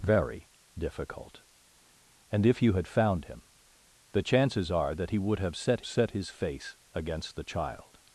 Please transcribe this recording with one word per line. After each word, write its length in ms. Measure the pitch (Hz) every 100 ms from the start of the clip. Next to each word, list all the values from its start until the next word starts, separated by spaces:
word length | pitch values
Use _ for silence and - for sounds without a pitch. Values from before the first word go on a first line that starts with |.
"Very 480 | 90 104 64 57 - _ _ -
difficult. 640 | 80 - - - - - _ _ _ _ _ _ _ _ _
And 140 | 104
if 160 | 107 127
you 120 | 117
had 140 | 92 82
found 380 | - 110 90
him, 180 | - - - _ _ _ _ _ _
the 100 | 101
chances 480 | - 127 135 110 85
are 240 | 87 71
that 140 | 78 87
he 100 | 107
would 200 | 98 101
have 160 | 92
set 260 | - - 120
set 280 | - - 113
his 180 | 101 92
face 480 | - 87 67 - - _
against 400 | 87 80 80 -
the 80 | -
child. 560 | - 95 71 57 - - _